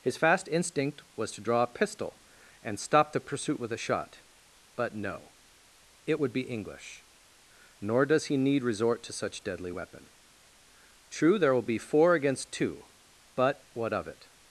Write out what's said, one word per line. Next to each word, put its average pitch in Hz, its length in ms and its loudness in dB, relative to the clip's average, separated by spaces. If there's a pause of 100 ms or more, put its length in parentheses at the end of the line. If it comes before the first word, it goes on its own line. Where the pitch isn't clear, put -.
His 127 160 -2
fast 170 300 4
instinct 147 560 -2 (120)
was 110 180 -4
to - 80 -14
draw 117 220 4
a 120 40 2
pistol, - 520 -4 (440)
and 107 160 -6
stop - 340 4
the 135 60 0
pursuit - 400 -4
with 117 120 -6
a 113 60 -4
shot. - 420 -4 (560)
But 117 200 -4
no. 101 360 -8 (760)
It 156 140 0
would 135 160 -2
be 127 100 -2
English. 98 640 -10 (760)
Nor 117 240 2
does 151 220 2
he 147 100 0
need 135 260 2
resort 113 400 0
to - 100 -14
such - 300 -8
deadly 90 280 -8
weapon. 82 400 -12 (1000)
True 180 300 4
there 143 140 4
will 127 80 4
be 110 180 -2
four 165 360 6
against 135 360 -2
two; 78 340 -4 (500)
but 135 380 0
what 113 200 -2
of 87 140 -2
it? 76 200 -16 (240)